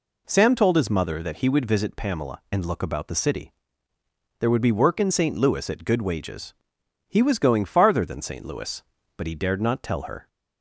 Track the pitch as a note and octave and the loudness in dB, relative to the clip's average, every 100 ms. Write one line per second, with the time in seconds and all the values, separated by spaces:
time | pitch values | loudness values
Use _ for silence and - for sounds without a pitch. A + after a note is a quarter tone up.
0 | _ _ - - A3+ B3 F#3+ E3 G#2+ G2+ | _ _ -2 4 4 6 4 4 2 0
1 | E2+ D#2+ E2+ D#2 B2+ C#3+ A2+ G#2+ G2+ - | 0 -2 -6 -2 0 0 2 0 0 -4
2 | G#2 E2+ C#2 - _ G2 E2+ E2+ E2+ D2+ | -6 -4 -8 -12 _ -4 -4 -4 -4 -4
3 | - E2 D3 D#2 - _ _ _ _ _ | -6 -2 -2 -2 -8 _ _ _ _ _
4 | _ _ _ _ A#2 A#2 A#2+ G#2 D3 F3 | _ _ _ _ 0 2 2 4 2 2
5 | G3 F3+ D#3+ F#2+ C3 D2+ - - - A#2+ | 0 0 -2 2 2 0 -6 -6 -2 0
6 | F#2+ D#2+ - G1+ - _ _ _ _ _ | 0 -4 -6 -14 -16 _ _ _ _ _
7 | _ G3+ C4 B3+ C3+ A2+ G2 E3+ G#3+ D3+ | _ 0 2 2 2 2 2 4 4 4
8 | D#2+ C2 - B1+ - A#1+ - - _ _ | -2 -6 -8 -10 -8 -10 -10 -12 _ _
9 | _ - E2 D#2+ F#2 G2 A2+ C3 - D#2+ | _ -8 -8 -4 -2 0 0 -2 -4 -6
10 | - G#1+ _ _ _ _ | -6 -12 _ _ _ _